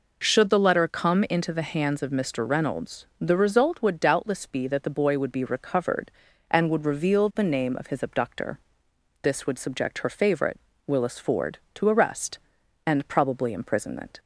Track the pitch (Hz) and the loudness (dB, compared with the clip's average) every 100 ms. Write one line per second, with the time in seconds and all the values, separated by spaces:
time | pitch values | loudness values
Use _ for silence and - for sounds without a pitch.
0 | _ _ - 220 202 208 196 180 165 - | _ _ 2 4 4 4 4 4 0 0
1 | 170 185 208 175 170 165 147 160 147 143 | 2 2 2 -2 -2 -6 -4 -2 -2 -2
2 | 135 135 131 - 117 147 151 82 - - | -2 -4 -4 -6 -2 0 0 -4 -10 -14
3 | - _ 165 175 202 214 294 349 214 165 | -20 _ 0 2 4 4 2 2 -2 2
4 | 160 170 - 190 - 135 127 139 143 147 | 4 2 0 -6 -4 -4 -2 -2 -2 0
5 | 143 143 135 131 127 123 - 185 - - | 0 2 -2 -4 -4 -4 -2 -2 -2 -4
6 | - _ _ _ _ 165 165 156 151 143 | -6 _ _ _ _ 2 4 2 0 0
7 | 180 202 208 214 196 139 127 127 - 135 | 2 2 2 0 0 0 -2 -4 -6 -6
8 | 120 - 120 - - 123 _ _ _ _ | -2 -2 -2 -4 -8 -8 _ _ _ _
9 | _ _ 143 135 - 127 - 131 - - | _ _ -2 -2 -4 -4 -6 -4 -6 -4
10 | - - 208 165 - - _ _ - 139 | -6 0 0 2 -2 -4 _ _ -2 0
11 | 120 - - 107 71 - _ - 202 220 | 0 -4 -2 -2 -2 -8 _ -2 2 4
12 | 180 - - - _ _ _ _ - 143 | 2 0 -10 -12 _ _ _ _ -2 -2
13 | - - 135 123 123 104 - 104 - 64 | 2 2 2 0 -4 -4 -4 -4 -4 -12
14 | - - | -14 -18